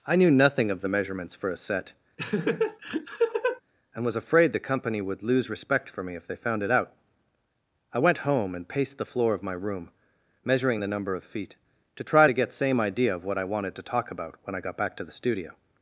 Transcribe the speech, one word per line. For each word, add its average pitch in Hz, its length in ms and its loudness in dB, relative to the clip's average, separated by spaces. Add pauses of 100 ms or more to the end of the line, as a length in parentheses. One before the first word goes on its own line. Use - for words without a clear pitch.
I 156 100 2
knew 180 160 8
nothing 135 400 6
of 90 100 -4
the 95 80 -2
measurements 95 480 -2
for 101 140 -4
a 85 80 -4
set, - 340 -6 (2000)
and 117 120 -4
was 110 100 -2
afraid 156 380 4
the 104 60 -2
company 113 420 -4
would 95 200 -6
lose 120 280 2
respect - 400 -4
for - 120 -10
me 90 140 -8
if 82 100 -14
they 95 100 -8
found 110 280 -4
it 101 80 -2
out. 117 220 0 (960)
I 120 80 -2
went 160 200 4
home 113 360 0
and 87 120 -10
paced - 300 -4
the - 80 -4
floor 117 280 0
of 95 100 -4
my 95 80 -6
room, 92 380 -6 (560)
measuring 123 360 2
the 104 80 -4
number 101 280 -2
of 87 80 -8
feet, - 320 -10 (400)
to - 80 -12
try 156 240 6
to 143 80 4
get 117 200 0
same 135 280 2
idea 104 340 2
of 85 80 -10
what 98 140 -2
I 95 80 -2
wanted 98 300 -4
to - 60 -10
talk - 300 -4
about 85 320 -8
when 98 120 -8
I 92 60 -6
got 90 160 -8
back 98 200 -4
to 101 60 -8
the 80 80 -12
studio. 101 420 -4 (280)